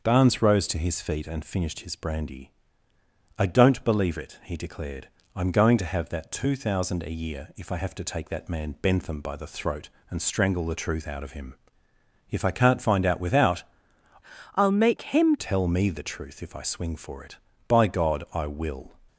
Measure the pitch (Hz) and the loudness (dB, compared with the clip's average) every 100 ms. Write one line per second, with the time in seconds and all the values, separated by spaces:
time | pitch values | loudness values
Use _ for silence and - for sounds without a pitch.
0 | 113 123 131 - 110 104 - 80 87 - | 4 6 6 6 4 4 2 -2 -2 -2
1 | - 76 76 80 - 98 82 - 92 - | -4 -4 -4 -8 -4 -2 -2 -4 -12 -8
2 | 82 80 78 65 65 _ _ _ _ _ | -4 -4 -6 -10 -16 _ _ _ _ _
3 | _ _ _ - 98 123 127 127 - 107 | _ _ _ -2 2 6 6 6 0 2
4 | 92 78 71 - - 85 78 - 76 67 | 0 -2 -10 -18 -10 -8 -8 -8 -8 -8
5 | - _ _ - 92 95 110 120 85 92 | -14 _ _ -4 0 4 6 4 2 -2
6 | 78 80 - - 139 135 110 95 92 90 | -2 -6 -6 -4 -2 -2 -2 -2 0 -4
7 | 85 82 82 69 - - 87 87 95 - | -4 -6 -6 -8 -12 -16 -8 -6 -6 -6
8 | 85 82 80 82 - 82 78 - 92 92 | -8 -8 -6 -8 -6 -6 -6 -2 0 0
9 | - 76 73 73 73 - 85 76 - _ | -2 -8 -8 -10 -10 -6 -4 -4 -10 _
10 | _ 87 - - 98 90 82 80 - 80 | _ -6 -4 0 2 2 -2 -4 -4 -4
11 | 76 71 69 73 65 - _ _ _ _ | -6 -10 -10 -10 -12 -16 _ _ _ _
12 | _ _ _ 101 95 - 127 127 - 98 | _ _ _ -2 -2 4 4 4 2 2
13 | 92 82 87 135 110 87 - _ _ _ | 2 0 0 2 2 0 -8 _ _ _
14 | _ - - - - - 202 202 226 - | _ -20 -20 -20 -6 0 2 4 2 0
15 | - 285 330 302 - 95 90 87 101 78 | 0 2 4 2 0 0 2 2 0 -2
16 | - - 69 - 87 73 - - 85 80 | -10 -10 -14 -12 -12 -8 -10 -6 -6 -6
17 | - 69 69 - _ _ _ 117 107 92 | -10 -14 -14 -20 _ _ _ 4 4 2
18 | 82 76 - 85 76 73 80 67 67 - | 0 0 -4 -4 -4 -4 -6 -6 -14 -20
19 | _ | _